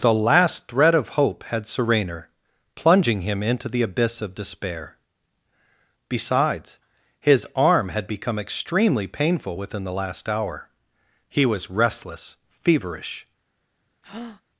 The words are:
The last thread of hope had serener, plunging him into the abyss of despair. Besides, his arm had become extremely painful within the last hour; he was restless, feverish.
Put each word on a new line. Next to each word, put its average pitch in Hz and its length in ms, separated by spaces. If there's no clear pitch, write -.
The 117 120
last 127 540
thread 151 280
of 131 140
hope - 340
had 113 240
serener, 107 600
plunging 139 480
him 101 220
into 120 260
the 120 140
abyss 113 360
of 95 140
despair. 87 640
Besides, 127 720
his 139 260
arm 139 340
had 95 180
become 107 320
extremely 156 680
painful 139 540
within 98 260
the 92 160
last 95 300
hour; 107 400
he 139 180
was 107 240
restless, 92 680
feverish. 95 760